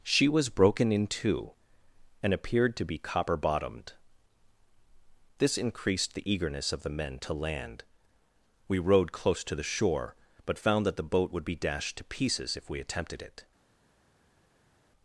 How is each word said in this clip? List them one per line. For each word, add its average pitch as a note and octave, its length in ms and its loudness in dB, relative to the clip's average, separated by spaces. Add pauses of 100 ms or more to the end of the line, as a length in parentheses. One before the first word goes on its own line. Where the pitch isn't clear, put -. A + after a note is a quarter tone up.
She - 240 4
was D3 220 2
broken A2+ 420 6
in G#2 160 2
two, D2+ 440 -2 (720)
and G2 100 2
appeared A#2+ 440 0
to G2 80 -2
be D#2+ 120 -4
copper F2 400 0
bottomed. D2 560 -2 (1400)
This C#3+ 200 2
increased G2+ 580 -2
the - 120 -8
eagerness E2+ 460 -2
of D#2+ 120 -6
the D2 80 -4
men D2 300 -6
to - 120 -6
land; C#3+ 500 -6 (840)
we F#2+ 100 0
rowed F#2 340 6
close - 340 0
to - 100 -4
the D2 80 -4
shore, D2+ 520 0 (300)
but - 140 -4
found G#2+ 260 2
that F#2 120 0
the D#2+ 160 -6
boat F#2 200 2
would D#2+ 140 -4
be F2 100 -4
dashed D2+ 400 -4
to - 80 -12
pieces - 540 -4
if - 120 -14
we C#2+ 120 -6
attempted - 400 -8
it. - 240 -16 (1600)